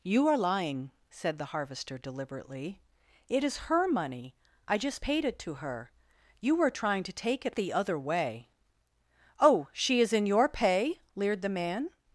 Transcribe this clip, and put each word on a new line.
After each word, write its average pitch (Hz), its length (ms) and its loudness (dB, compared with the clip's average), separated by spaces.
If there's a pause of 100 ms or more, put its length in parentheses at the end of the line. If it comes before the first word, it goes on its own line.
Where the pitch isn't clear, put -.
"You 220 260 4
are 302 80 4
lying," 175 520 0 (220)
said 160 260 -4
the 147 160 -8
Harvester 139 460 -6
deliberately. 135 800 -10 (480)
"It 262 140 2
is - 260 -4
her 339 180 4
money. 131 460 -2 (340)
I 208 120 2
just 262 240 -4
paid 302 240 0
it 240 140 -2
to 156 160 -8
her. 127 360 -8 (480)
You 285 160 2
were 330 140 4
trying 196 340 0
to 185 80 -8
take 247 340 -4
it 233 120 -2
the 180 180 -2
other 185 260 0
way." 135 520 -4 (880)
"Oh, 254 340 6
she - 260 0
is 226 140 4
in 208 140 2
your 214 200 4
pay?" 226 540 0 (140)
leered 202 260 -2
the 196 80 -4
man. 190 400 -4 (260)